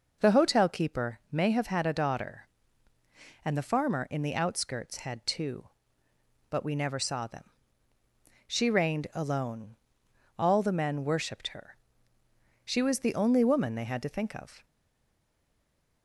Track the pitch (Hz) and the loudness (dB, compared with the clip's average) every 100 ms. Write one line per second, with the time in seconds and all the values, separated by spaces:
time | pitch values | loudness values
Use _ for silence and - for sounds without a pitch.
0 | _ _ 214 226 320 233 185 - 160 - | _ _ 6 6 6 4 4 2 -2 -2
1 | 120 113 _ 147 196 226 220 185 160 156 | -6 -8 _ 0 2 2 0 -2 0 0
2 | 143 127 - - - _ _ _ _ _ | 0 -2 -6 -12 -20 _ _ _ _ _
3 | _ - - - 160 147 - 240 294 147 | _ -20 -20 -8 -4 -4 0 0 2 -2
4 | 127 151 147 135 175 - - 123 - - | -2 -4 -4 -2 -2 -4 -6 -8 -10 -12
5 | 139 117 - - 151 117 - _ _ _ | -10 -8 -8 -4 -6 -6 -14 _ _ _
6 | _ _ _ _ _ - 151 147 143 135 | _ _ _ _ _ -4 -2 -2 -2 -4
7 | - 131 117 - - _ _ _ _ _ | -4 -4 -6 -10 -20 _ _ _ _ _
8 | _ _ _ _ _ - 240 214 160 156 | _ _ _ _ _ 0 2 4 2 0
9 | 147 - 143 139 127 113 107 113 _ _ | -4 -6 -2 -2 -2 -8 -14 -20 _ _
10 | _ _ _ - 170 202 202 175 151 143 | _ _ _ 0 4 4 2 0 0 -2
11 | 139 156 - - - 101 - - _ _ | 0 -2 -2 -8 -12 -12 -20 -20 _ _
12 | _ _ _ _ _ _ - 240 262 254 | _ _ _ _ _ _ -4 0 2 2
13 | 233 - 220 247 233 294 131 113 117 127 | 0 2 4 6 6 4 2 -4 -4 -4
14 | 143 - 214 - - - _ _ _ _ | -4 -6 -6 -8 -14 -20 _ _ _ _
15 | _ _ _ _ _ _ _ _ _ _ | _ _ _ _ _ _ _ _ _ _